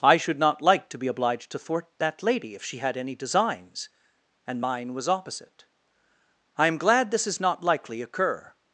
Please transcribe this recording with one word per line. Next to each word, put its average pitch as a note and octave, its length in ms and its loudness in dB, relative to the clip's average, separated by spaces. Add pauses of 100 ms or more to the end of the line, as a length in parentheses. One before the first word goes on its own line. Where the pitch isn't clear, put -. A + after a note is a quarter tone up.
I D3 140 10
should D#3 220 -2
not D3+ 220 2
like F3+ 280 4
to - 80 -12
be B2 100 -6
obliged A#2+ 440 -2
to C#3 80 -8
thwart E3 280 -4 (120)
that D#3 240 -4
lady F#3 320 -2
if F#2+ 80 -14
she - 140 -12
had B2 200 -2
any B2+ 180 -6
designs, E3+ 760 -4 (580)
and B2 140 -6
mine B2 340 -4
was B2+ 140 -6
opposite. - 580 -6 (880)
I D#3 120 4
am D#3+ 100 0
glad G#3+ 320 4
this G#3+ 180 -2
is F#3 120 -6
not F3+ 240 0
likely C#3 380 0
occur. B2 520 -4 (200)